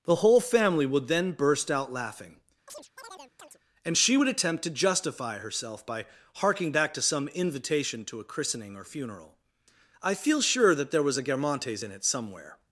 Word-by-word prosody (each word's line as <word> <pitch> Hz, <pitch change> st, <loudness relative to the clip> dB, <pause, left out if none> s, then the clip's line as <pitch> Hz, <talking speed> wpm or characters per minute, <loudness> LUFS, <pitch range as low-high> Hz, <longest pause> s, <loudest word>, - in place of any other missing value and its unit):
The 170 Hz, -, +4 dB
whole 220 Hz, +7 st, +7 dB
family 210 Hz, -, +2 dB
would 135 Hz, -1 st, -1 dB
then 175 Hz, +3 st, 0 dB
burst 145 Hz, 0 st, +1 dB
out 135 Hz, -3 st, -2 dB
laughing; 125 Hz, -1 st, -10 dB, 1.5 s
and 165 Hz, -1 st, -1 dB
she 255 Hz, +4 st, +7 dB
would 280 Hz, 0 st, +4 dB
attempt 175 Hz, -10 st, 0 dB
to 170 Hz, -, -3 dB
justify 155 Hz, -, -1 dB
herself 110 Hz, +1 st, -8 dB
by 115 Hz, -3 st, -7 dB, 0.3 s
harking 195 Hz, -5 st, 0 dB
back 155 Hz, 0 st, +2 dB
to 140 Hz, -, -7 dB
some 145 Hz, -1 st, +1 dB
invitation 145 Hz, -7 st, -3 dB
to 115 Hz, -, -10 dB
a -, -, -14 dB
christening 115 Hz, -9 st, -5 dB
or 95 Hz, -, -16 dB
funeral: 105 Hz, -, -13 dB, 0.6 s
"I 190 Hz, +1 st, 0 dB
feel 295 Hz, +9 st, 0 dB
sure 245 Hz, -8 st, +5 dB
that 145 Hz, -3 st, -4 dB
there 160 Hz, -2 st, +2 dB
was 140 Hz, -2 st, 0 dB
a 140 Hz, -, -3 dB
Guermantes 130 Hz, -4 st, -3 dB
in 110 Hz, -4 st, -10 dB
it 95 Hz, 0 st, -17 dB
somewhere." 105 Hz, -6 st, -3 dB
145 Hz, 175 wpm, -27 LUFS, 125-180 Hz, 1.5 s, whole